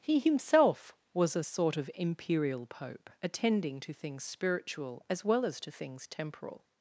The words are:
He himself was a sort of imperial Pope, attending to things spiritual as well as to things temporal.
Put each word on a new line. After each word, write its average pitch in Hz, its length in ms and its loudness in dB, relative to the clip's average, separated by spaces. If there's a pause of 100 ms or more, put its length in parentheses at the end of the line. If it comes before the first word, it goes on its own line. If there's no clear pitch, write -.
He 302 160 4
himself 285 760 4 (180)
was 175 220 2
a 170 80 0
sort 160 360 0
of 139 180 -4
imperial 156 720 -2
Pope, - 440 -12 (120)
attending 180 580 0
to 151 140 -10
things 139 280 -10
spiritual 151 880 -4
as 185 160 -4
well 233 180 2
as 175 180 -4
to 151 100 -12
things 131 360 -12
temporal. - 600 -10 (140)